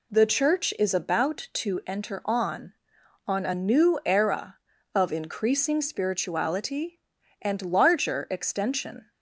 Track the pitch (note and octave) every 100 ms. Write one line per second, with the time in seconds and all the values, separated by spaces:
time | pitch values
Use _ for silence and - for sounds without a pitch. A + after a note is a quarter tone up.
0 | _ G#3+ A3 - C#4 F4 - - G#3 F#3
1 | D#3+ F#3 C#4 D4+ - - G#3+ F3+ - G3
2 | - G3+ - A#3+ F3+ D3 D3+ _ _ _
3 | _ _ - F3+ F3 F3+ F#3+ C4 F4 E4+
4 | - F#3+ G#3+ - F#3+ - _ _ _ G3+
5 | F3+ E3 D#3+ - A3+ C4+ - D4+ C#4+ -
6 | F#3 F#3 - D#3+ D#3+ F#3 - C#4 E4+ _
7 | _ _ _ _ G#3 G3+ F3+ F#3 C#4+ F4
8 | - C3+ - - - - G#3+ C4+ - -
9 | - _